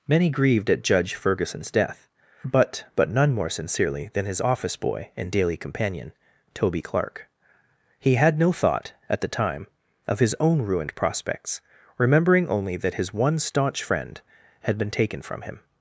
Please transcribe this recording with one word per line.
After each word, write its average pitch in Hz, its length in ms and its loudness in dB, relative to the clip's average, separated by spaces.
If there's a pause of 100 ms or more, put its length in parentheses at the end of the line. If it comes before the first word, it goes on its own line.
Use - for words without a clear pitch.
Many 165 220 4
grieved 131 400 4
at 113 140 2
Judge 92 320 2
Ferguson's - 560 -2
death, - 360 -2 (360)
but - 420 0 (100)
but - 160 2
none 139 220 4
more 92 180 -2
sincerely 78 640 -2
than 98 120 -2
his 98 160 -6
office 123 380 -2
boy - 400 -4
and 92 120 -6
daily 92 280 0
companion, 80 560 -6 (400)
Toby 85 280 0
Clark. - 480 -6 (720)
He 131 160 2
had 151 240 2
no 170 140 4
thought, - 400 -2 (160)
at 101 100 0
the - 80 -4
time, 90 400 -4 (400)
of 104 120 -2
his 117 200 2
own 160 220 2
ruined 92 340 -2
prospects, - 680 -4 (360)
remembering 165 500 4
only 98 300 -2
that 90 180 -2
his 92 180 -4
one 135 260 0
staunch 139 440 -2
friend 67 400 -4 (420)
had 104 140 0
been 104 140 -2
taken 80 320 -2
from - 200 -10
him. - 180 -12 (200)